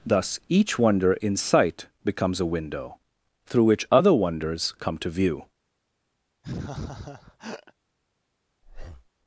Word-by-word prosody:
Thus - - 0
each 205 - +2
wonder 95 -5 +4
in 100 -1 -4
sight - - +2 0.2
becomes 90 -1 -2
a 90 - -1
window 80 -3 -7 0.5
through 120 -2 +2
which 110 -2 +3
other 200 +1 +7
wonders 80 -3 -2
come 80 - -6
to 90 - -5
view. 95 +2 -3
95 Hz, 95 wpm, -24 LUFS, 85-110 Hz, 0.5 s, other